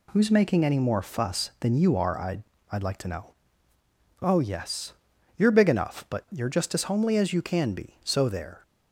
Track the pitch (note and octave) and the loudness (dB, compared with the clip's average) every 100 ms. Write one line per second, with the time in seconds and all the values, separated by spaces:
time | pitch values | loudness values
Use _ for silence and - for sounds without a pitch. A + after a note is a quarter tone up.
0 | - G3+ G#3+ G#3+ G3 F3+ D3+ C#3 B2+ G#2 | 0 0 4 4 4 2 2 2 2 0
1 | - - G#2 F#2 - _ A#2+ B2+ F#3 G2+ | -2 -4 -4 -4 -8 _ 0 2 2 2
2 | F2+ D#2 F#2 G2 - _ _ G#2 F#2+ F#2+ | -2 -2 -6 -8 -12 _ _ -4 -4 -6
3 | F#2 E2+ - _ _ _ _ _ _ _ | -8 -8 -10 _ _ _ _ _ _ _
4 | _ _ C#3+ F3+ A2 F2 - - - - | _ _ 0 0 0 -6 -8 -10 -12 -18
5 | _ _ _ - A3 G#3+ F#3+ A2+ E2 - | _ _ _ 2 4 6 4 2 -2 -8
6 | - G2+ _ E3 B2 E3+ - F3 - G3+ | -8 -8 _ -6 -2 -2 -2 -4 -2 -2
7 | A3+ G#3+ F#3+ F3+ - F3 C3 F2+ - _ | 0 0 0 -2 -2 -2 0 -4 -10 _
8 | - - C3 F#2+ D#2 - _ _ _ | -4 0 0 -2 -10 -18 _ _ _